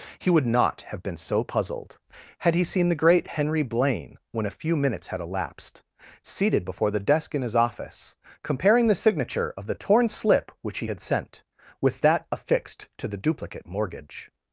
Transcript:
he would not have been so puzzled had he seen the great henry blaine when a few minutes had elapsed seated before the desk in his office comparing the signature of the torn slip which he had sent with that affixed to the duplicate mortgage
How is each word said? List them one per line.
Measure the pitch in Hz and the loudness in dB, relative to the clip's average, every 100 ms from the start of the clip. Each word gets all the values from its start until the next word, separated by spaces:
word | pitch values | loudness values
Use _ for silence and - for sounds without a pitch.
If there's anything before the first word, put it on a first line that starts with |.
| - - | -20 -4
he | 185 | 2
would | 170 123 | 4 4
not | 120 92 - - | 4 2 0 -10
have | 98 | -8
been | 98 | -6
so | 87 - 107 | -8 -2 -2
puzzled | 120 117 101 65 - - _ - - _ | 0 -2 -2 -6 -8 -20 _ -20 -20 _
had | 175 | 0
he | 165 | 2
seen | 175 185 175 | 0 2 2
the | |
great | 160 165 175 - | 4 4 4 2
henry | - 147 156 | -2 0 0
blaine | 131 117 139 101 67 - _ | 0 2 2 0 -6 -16 _
when | 117 104 | -4 -4
a | - | -4
few | 156 | -2
minutes | 160 139 95 - | 0 0 -2 -6
had | 92 | -6
elapsed | 85 95 80 - - - _ _ - - | -4 -4 -6 -8 -18 -20 _ _ -20 -20
seated | - - 202 127 | -10 -2 2 2
before | 90 - 104 | -2 -2 0
the | 101 | 0
desk | 101 151 - | 2 0 0
in | 143 | -4
his | 123 | 0
office | 117 117 - 73 - - - - - | 2 0 -2 -12 -12 -16 -18 -20 -16
comparing | - 139 190 240 233 | -6 2 4 4 4
the | |
signature | 196 220 175 120 - 85 - | 4 2 2 -2 -2 -4 -6
of | 104 | -6
the | |
torn | 101 - 220 233 | -6 2 2 4
slip | - 214 185 - _ | 0 2 2 2 _
which | 107 - | -8 -6
he | |
had | 113 101 | -6 -6
sent | - 123 73 - _ _ - _ | -2 -2 -2 -18 _ _ -20 _
with | 131 - | 0 4
that | 147 165 _ | 4 4 _
affixed | 120 - 147 - - - - | -8 0 0 0 -14 -16 -8
to | 110 | -6
the | 101 | -2
duplicate | 143 160 92 - - | -2 -2 -8 -10 -8
mortgage | 95 104 80 73 - - _ _ | -4 -4 -6 -12 -18 -18 _ _